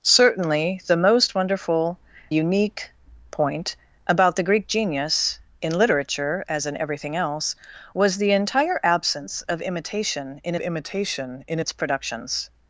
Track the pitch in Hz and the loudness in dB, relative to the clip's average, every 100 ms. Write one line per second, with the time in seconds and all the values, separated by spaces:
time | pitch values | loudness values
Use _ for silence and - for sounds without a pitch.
0 | - - 247 214 165 151 165 185 - 170 | 4 6 6 4 0 2 0 -4 0 4
1 | 185 240 - 190 185 190 - 165 165 180 | 6 4 2 0 -2 -2 0 0 0 -4
2 | _ - - 156 160 196 208 - - _ | _ -20 -2 2 4 2 2 -2 -16 _
3 | - - - - 143 151 175 - _ _ | -20 -20 -12 -2 -2 -2 -8 -10 _ _
4 | - 175 185 170 180 214 - 214 208 139 | 0 4 4 4 2 0 2 -2 0 -2
5 | 151 - - - - _ 131 170 233 147 | -2 -2 -2 -6 -18 _ -4 2 4 2
6 | 135 - 143 180 - 151 151 143 151 147 | 0 -4 -2 -4 -4 -4 -4 -4 -4 -4
7 | 147 160 160 151 - - - - - 180 | -4 -2 -2 -4 -6 -8 -16 -20 -10 2
8 | 196 185 202 196 202 262 311 359 175 175 | 2 4 2 2 2 0 0 0 2 2
9 | - 147 139 - - 165 185 175 - 208 | 0 -6 -8 -10 -6 -4 -4 -4 -4 -4
10 | 208 147 135 143 175 170 175 165 - - | -4 -6 -8 -8 -6 -4 -4 -6 -6 -6
11 | 202 - 131 131 - 165 156 - 147 135 | -4 -6 -8 -10 -6 -4 -4 -4 -2 -2
12 | - 113 - - - _ | -4 -8 -6 -6 -8 _